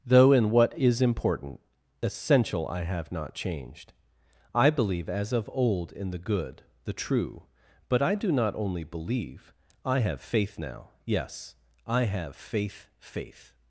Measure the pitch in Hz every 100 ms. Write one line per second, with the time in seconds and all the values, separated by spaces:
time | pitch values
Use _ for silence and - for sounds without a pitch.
0 | 123 127 135 135 107 117 117 - 131 120
1 | 123 117 101 82 71 64 _ _ _ _
2 | 110 - - 139 113 87 80 87 82 90
3 | 82 85 76 - 98 78 62 71 - _
4 | _ _ _ _ _ 120 135 147 104 87
5 | 82 95 104 120 107 135 123 92 85 -
6 | 98 90 90 101 69 69 _ _ - -
7 | - 131 76 52 - _ _ _ _ 123
8 | 143 202 208 139 110 - 101 87 78 82
9 | 82 123 71 65 - _ _ _ 131 131
10 | 104 69 - 113 101 - 73 55 - _
11 | - 101 65 - - _ _ _ - 123
12 | 113 98 78 - - 110 104 - - _
13 | - - - - - _ _